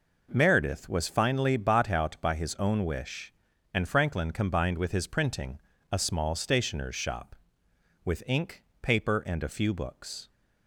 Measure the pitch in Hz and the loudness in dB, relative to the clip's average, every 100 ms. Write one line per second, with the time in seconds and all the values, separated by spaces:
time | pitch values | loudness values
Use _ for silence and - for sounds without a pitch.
0 | _ _ _ 120 165 143 73 - - 92 | _ _ _ 4 6 6 4 0 -2 -2
1 | - - 113 135 135 131 101 110 113 85 | 0 2 2 2 2 2 4 4 4 2
2 | 80 - 85 80 80 - 101 107 87 67 | 0 -2 -2 0 -4 0 0 2 0 -4
3 | - - - _ _ _ _ 98 87 139 | -6 -12 -14 _ _ _ _ -2 2 2
4 | 151 98 80 - 98 85 87 85 87 98 | 2 0 -4 0 0 2 2 0 0 -2
5 | - - 147 - 65 71 _ _ _ 98 | -2 -2 -2 -4 -8 -10 _ _ _ -2
6 | - 85 78 82 - 131 - 78 64 - | -2 -2 -2 -4 0 0 0 -6 -6 -6
7 | - 60 - - _ _ _ _ _ _ | -6 -6 -12 -20 _ _ _ _ _ _
8 | - 82 - 131 170 - _ _ - 113 | -4 -4 0 -2 -2 -12 _ _ 2 2
9 | - 107 - 82 76 - 107 90 64 - | 2 -2 -2 -4 -4 0 -2 0 -6 -10
10 | - - - _ _ _ | -14 -14 -16 _ _ _